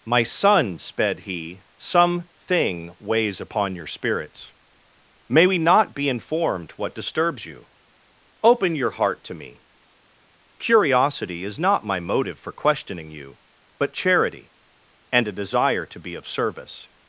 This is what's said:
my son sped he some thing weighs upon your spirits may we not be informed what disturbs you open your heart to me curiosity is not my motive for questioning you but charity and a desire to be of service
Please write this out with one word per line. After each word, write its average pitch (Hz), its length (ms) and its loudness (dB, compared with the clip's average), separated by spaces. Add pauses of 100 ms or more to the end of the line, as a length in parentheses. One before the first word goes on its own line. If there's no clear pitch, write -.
my 120 180 4
son 135 560 2
sped 101 420 -2
he 90 400 -10 (160)
some 175 500 2 (120)
thing 95 600 -2
weighs 110 400 -2
upon 98 360 -2
your 82 100 -10
spirits - 680 -6 (760)
may 156 160 6
we 185 160 4
not 175 340 4
be 143 140 -4
informed 123 720 -2
what 101 180 -4
disturbs 156 500 -4
you 69 220 -16 (760)
open 220 320 4
your 123 160 0
heart 101 340 0
to 92 100 -8
me 71 280 -16 (960)
curiosity 131 840 2
is 101 160 -6
not 185 260 0
my 98 140 -2
motive 95 400 -2
for - 140 -12
questioning 90 580 -4
you 71 260 -16 (420)
but - 140 -2
charity 165 600 0 (580)
and 120 160 2
a 104 60 -4
desire 104 540 0
to - 120 -16
be 87 160 -12
of 78 120 -12
service - 640 -6 (200)